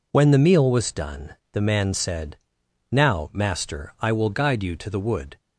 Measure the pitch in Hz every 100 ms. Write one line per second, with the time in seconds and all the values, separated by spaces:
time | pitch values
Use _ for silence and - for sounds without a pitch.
0 | _ 139 147 143 156 185 131 123 - -
1 | 73 69 76 - _ 104 104 107 98 92
2 | - 82 78 - _ _ _ _ _ 123
3 | 147 92 76 98 101 90 - 73 71 _
4 | 113 110 110 101 143 120 95 82 107 98
5 | 104 98 69 - _